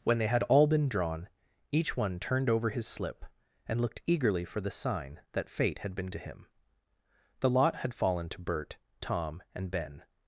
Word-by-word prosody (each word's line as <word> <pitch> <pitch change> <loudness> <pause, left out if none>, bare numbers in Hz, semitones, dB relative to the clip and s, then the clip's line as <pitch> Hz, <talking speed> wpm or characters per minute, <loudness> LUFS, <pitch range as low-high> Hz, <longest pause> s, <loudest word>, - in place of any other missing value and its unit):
When 120 - +4
they 110 -1 +2
had 120 +2 +3
all 145 +2 +8
been 150 -2 +3
drawn, 85 -4 -2 0.4
each 155 +2 +2
one 95 -4 -1
turned 130 +5 +1
over 115 0 +3
his 115 0 -1
slip - - -3 0.4
and 110 - -1
looked 120 -1 -2
eagerly 115 - +3
for 105 - -5
the 100 -1 -3
sign 70 +3 -2
that - - -2
fate - - 0
had 100 - -6
been 95 0 -5
to - - -7
him. - - -13 0.9
The 130 - +4
lot 130 +2 +5
had 125 -1 -4
fallen 90 -5 0
to - - -9
Bert, 90 - -4 0.2
Tom, 80 +1 -3
and 95 0 -5
Ben. 75 -6 -5
105 Hz, 195 wpm, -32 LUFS, 90-125 Hz, 0.9 s, all